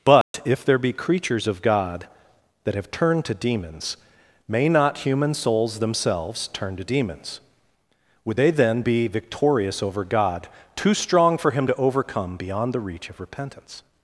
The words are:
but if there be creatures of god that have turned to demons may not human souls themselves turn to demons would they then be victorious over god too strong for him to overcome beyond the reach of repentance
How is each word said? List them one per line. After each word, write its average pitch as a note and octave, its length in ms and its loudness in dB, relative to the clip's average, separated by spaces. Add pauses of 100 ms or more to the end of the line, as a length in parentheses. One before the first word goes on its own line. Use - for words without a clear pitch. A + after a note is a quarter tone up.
but C3+ 420 6
if B2 200 -2
there C3+ 140 4
be B2 140 0
creatures E3 540 -2
of F#2+ 140 -2
god F#2 460 0 (560)
that G#2+ 100 -2
have G2+ 160 -6
turned E3 360 0
to A2 100 -4
demons F#2 640 -6 (500)
may A#2+ 200 0
not D#3+ 320 2
human C#3+ 360 0
souls A2+ 440 0
themselves A2 720 -2
turn F#2+ 280 -8
to F#2+ 60 -10
demons A2 560 -4 (880)
would A2 120 -2
they C#3+ 160 4
then A#2+ 300 2
be A#2 280 2
victorious A2 720 0
over G2 240 -4
god F#2+ 420 0 (280)
too G#3 180 2
strong E3+ 460 4
for D3+ 120 2
him C3 160 0
to B2+ 120 2
overcome B2 600 -2
beyond G2 360 -4
the B2+ 80 -2
reach F2+ 280 -10
of F#2+ 120 -18
repentance - 640 -14 (180)